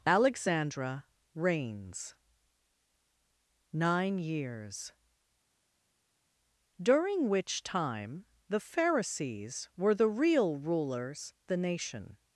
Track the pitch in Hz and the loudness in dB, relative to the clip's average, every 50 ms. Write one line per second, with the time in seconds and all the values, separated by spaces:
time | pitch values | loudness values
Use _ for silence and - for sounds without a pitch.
0 | _ 156 175 208 247 269 240 - - 196 170 160 151 147 - 143 131 131 131 139 | _ 4 4 6 6 4 2 0 -2 0 0 2 0 -2 -4 -4 -6 -6 -6 -8
1 | - _ _ _ _ _ _ 160 165 185 170 156 135 113 107 101 98 92 92 - | -12 _ _ _ _ _ _ -2 0 0 2 0 -2 -4 -6 -8 -10 -12 -12 -12
2 | - - - _ _ _ _ _ _ _ _ _ _ _ _ _ _ _ _ _ | -14 -14 -18 _ _ _ _ _ _ _ _ _ _ _ _ _ _ _ _ _
3 | _ _ _ _ _ _ _ _ _ _ _ _ _ _ - 156 165 170 175 180 | _ _ _ _ _ _ _ _ _ _ _ _ _ _ -2 2 2 4 4 4
4 | 185 196 196 185 165 156 160 156 139 127 120 110 107 104 98 - - - _ _ | 2 0 -2 -2 -2 -2 -2 -2 -2 -4 -6 -8 -10 -10 -12 -12 -12 -14 _ _
5 | _ _ _ _ _ _ _ _ _ _ _ _ _ _ _ _ _ _ _ _ | _ _ _ _ _ _ _ _ _ _ _ _ _ _ _ _ _ _ _ _
6 | _ _ _ _ _ _ _ _ _ _ _ _ _ _ _ - 175 233 262 302 | _ _ _ _ _ _ _ _ _ _ _ _ _ _ _ -2 4 4 6 6
7 | 339 403 403 370 285 214 196 196 185 - - - _ - - 185 160 135 113 107 | 4 2 0 0 2 2 2 0 0 -2 -8 -8 _ -4 -2 -2 -2 0 -2 -4
8 | 104 107 131 180 202 _ _ _ _ _ 196 214 - - - 339 330 349 330 254 | -6 -8 -10 -12 -14 _ _ _ _ _ -4 -4 -4 -2 -2 0 2 2 2 2
9 | 196 - - - 156 131 113 101 101 113 123 - - - _ - 180 208 214 196 | 0 -2 -4 -6 -4 -4 -4 -8 -8 -10 -10 -12 -12 -12 _ 0 2 2 4 4
10 | 214 220 208 226 302 339 330 285 214 170 147 143 143 160 170 165 151 135 127 123 | 4 2 4 2 4 4 6 6 4 4 0 -2 0 0 0 0 0 0 -2 -4
11 | 123 131 147 - - - _ _ _ - 190 175 180 180 175 165 - - - 110 | -4 -6 -8 -12 -14 -16 _ _ _ -4 -2 0 0 -2 -2 -4 -6 -8 -8 -10
12 | 92 - 95 _ _ _ _ | -12 -14 -18 _ _ _ _